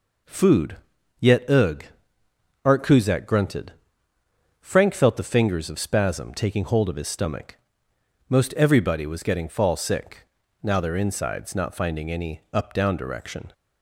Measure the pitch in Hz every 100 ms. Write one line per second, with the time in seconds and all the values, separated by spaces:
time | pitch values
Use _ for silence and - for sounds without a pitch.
0 | _ _ _ - 190 117 71 - _ _
1 | _ _ 120 123 - 139 95 73 - _
2 | _ _ _ _ _ _ 135 135 - 139
3 | 101 82 - 107 95 69 50 _ _ _
4 | _ _ _ _ _ _ - 185 196 -
5 | 127 - 98 123 110 87 78 78 - 110
6 | 98 85 60 - 107 101 90 113 98 73
7 | 71 - 90 62 - _ _ _ _ _
8 | _ _ _ 127 123 131 147 139 87 80
9 | 76 82 - 87 80 - 98 80 - 95
10 | - - _ _ _ _ 107 98 85 87
11 | 101 - 67 50 - 98 87 - 87 78
12 | 78 85 82 78 _ 104 - 95 98 85
13 | 65 62 - - - _ _ _